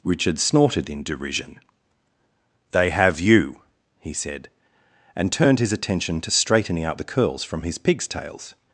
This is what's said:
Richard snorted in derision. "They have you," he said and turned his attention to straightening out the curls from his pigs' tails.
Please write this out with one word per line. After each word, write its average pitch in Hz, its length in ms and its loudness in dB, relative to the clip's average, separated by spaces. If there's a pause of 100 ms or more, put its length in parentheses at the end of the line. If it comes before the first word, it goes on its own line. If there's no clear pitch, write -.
Richard 90 360 0
snorted 131 500 2
in 73 140 -10
derision. 69 560 -8 (1120)
"They 90 180 2
have 87 300 2
you," 90 420 4 (380)
he - 140 -12
said 71 360 -10 (680)
and 92 160 -2
turned 139 280 4
his 110 140 0
attention 90 480 -2
to - 100 -8
straightening 98 520 2
out 80 160 -4
the 76 60 -10
curls 76 400 -2
from 78 200 -8
his 87 140 -6
pigs' - 300 -2
tails. - 480 -12 (180)